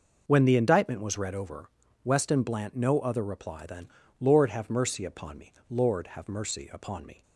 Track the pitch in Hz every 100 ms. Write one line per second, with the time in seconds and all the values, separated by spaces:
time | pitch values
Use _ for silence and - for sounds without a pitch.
0 | _ _ - 143 131 127 113 190 - 120
1 | 107 101 95 98 98 73 73 _ _ _
2 | 123 139 - 147 113 110 104 127 123 147
3 | 127 117 101 92 - 80 82 90 85 _
4 | _ _ 131 151 143 117 107 117 127 -
5 | 87 - 82 71 - _ _ 120 123 92
6 | 82 - - 101 107 - 69 85 - -
7 | - - _